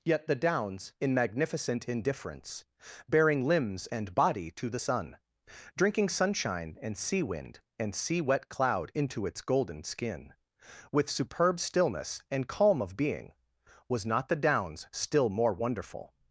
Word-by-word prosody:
Yet 155 -2 +2
the 150 -2 +2
downs, 105 - -1
in 135 -2 +1
magnificent 125 - 0
indifference, 120 - -5 0.4
bearing 155 -4 +5
limbs 125 - +1
and 105 -6 -5
body 80 - +3
to 120 +8 -6
the 125 - -4
sun, - - -2 0.6
drinking 200 +2 +3
sunshine 170 - 0
and 110 -1 -5
sea 175 - 0
wind 75 - -7 0.2
and 105 -3 -3
sea 170 - 0
wet 135 -3 +1
cloud 130 -3 0
into 135 -8 -2
its - - -5
golden 130 - 0
skin, 105 - -6 0.6
with 145 0 +2
superb 175 +5 +2
stillness 180 +1 0
and 135 -2 -2
calm 205 -1 +5
of 95 -1 -8
being, 145 +5 -2 0.6
was 120 -4 -1
not 115 +4 0
the 170 - +3
downs 130 - +1
still - - +2
more 115 +4 +3
wonderful? 120 +1 -5
130 Hz, 145 wpm, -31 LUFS, 105-155 Hz, 0.6 s, bearing